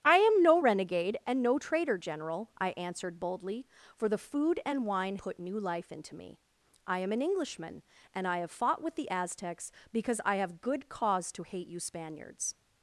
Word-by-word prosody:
"I 310 +4 +11
am 425 0 +8
no 330 0 +10
renegade 190 - +3
and 250 +1 +2
no 245 +4 +4
traitor, 315 - +1
general," 165 +4 -6
I 185 -1 0
answered 175 0 -7
boldly, 185 +7 -5 0.3
for 220 - +1
the 215 0 +2
food 300 - 0
and 275 -3 0
wine 195 -1 -1
put 190 - -8
new 180 +4 -6
life 175 -5 -4
into 155 -1 -13
me. 90 +1 -17 0.4
"I 185 0 0
am 190 +3 -2
an 230 - +1
Englishman, 295 - -2 0.3
and 190 0 -3
I 175 -1 +1
have 170 -2 -5
fought 310 +6 +1
with 330 +1 -5
the 310 - -4
Aztecs 180 -2 -4 0.2
because 230 0 0
I 200 - +4
have 180 -4 -3
good 265 +2 -3
cause 190 -6 0
to 180 - -10
hate 180 0 -9
you 175 +1 -9
Spaniards." 160 -3 -5
190 Hz, 190 wpm, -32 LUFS, 175-255 Hz, 0.4 s, I